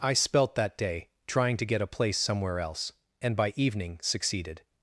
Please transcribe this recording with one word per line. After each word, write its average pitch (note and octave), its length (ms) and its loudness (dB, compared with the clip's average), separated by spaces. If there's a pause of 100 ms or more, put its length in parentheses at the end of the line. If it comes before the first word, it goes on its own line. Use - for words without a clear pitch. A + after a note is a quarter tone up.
I C3+ 100 2
spelt C3+ 420 4
that G#2+ 220 0
day F2 320 -2 (180)
trying B2 300 2
to A#2 80 -2
get G#2+ 160 2
a G2+ 60 0
place G#2+ 300 0
somewhere F#2+ 440 0
else, E2 320 -6 (280)
and A#2 140 0
by G#2 220 2
evening G#2 440 0
succeeded. E2+ 640 -4 (200)